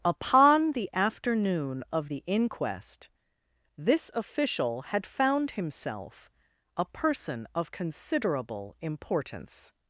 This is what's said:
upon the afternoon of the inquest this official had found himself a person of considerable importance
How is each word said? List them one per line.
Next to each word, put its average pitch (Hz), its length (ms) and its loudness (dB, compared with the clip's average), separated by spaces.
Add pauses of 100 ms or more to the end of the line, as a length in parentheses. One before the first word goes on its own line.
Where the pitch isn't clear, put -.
upon 285 680 6
the 233 240 -4
afternoon 185 960 0
of 151 180 -2
the 143 180 -6
inquest 170 840 -2 (680)
this 220 360 2
official 127 720 -2 (100)
had 208 120 0
found 277 460 0
himself 127 800 -8 (440)
a 180 100 0
person 147 720 -4
of 170 180 -2
considerable 143 1080 -4
importance 151 880 -6 (180)